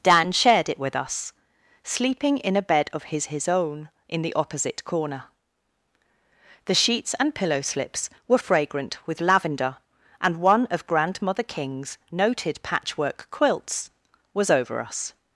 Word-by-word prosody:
Dan 175 -1 +7
shared 220 -2 +6
it - - -4
with 135 0 -4
us, - - -3 0.5
sleeping 265 +3 0
in 195 -5 -1
a 200 - +4
bed 160 -6 +2
of 155 -2 -7
his 150 -2 -3
his 150 -2 -5
own 155 -4 -1 0.2
in 165 -1 -3
the 165 - -3
opposite 150 -2 -2
corner. 150 -6 -4 1.4
The 190 - +1
sheets 235 +5 +4
and 285 +3 +1
pillow 155 -8 0
slips 135 -1 -3 0.2
were 255 - +6
fragrant 145 - 0
with 160 0 -6
lavender, 155 -8 +2 0.4
and 175 -3 +1
one 205 +7 +6
of 175 -6 -4
Grandmother 185 +7 0
King's 135 -7 -8
noted 205 +8 0
patchwork - - -3
quilts 290 -2 0 0.4
was 205 0 +1
over 125 -3 +2
us. - - -6
170 Hz, 145 wpm, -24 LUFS, 150-200 Hz, 1.4 s, Dan